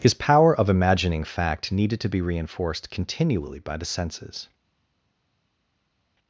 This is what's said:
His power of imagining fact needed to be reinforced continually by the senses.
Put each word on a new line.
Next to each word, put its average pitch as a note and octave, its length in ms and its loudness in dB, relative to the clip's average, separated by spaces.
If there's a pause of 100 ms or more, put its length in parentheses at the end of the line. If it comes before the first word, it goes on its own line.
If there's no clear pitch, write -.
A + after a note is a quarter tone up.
His - 140 6
power D#3 400 6
of G#2 120 2
imagining F2+ 560 2
fact E2 480 -4
needed G#2 280 0
to G#2+ 100 -4
be F#2 120 0
reinforced E2+ 680 -4
continually F2 680 -4
by D2+ 180 -8
the E2 80 -8
senses. - 640 -8 (1800)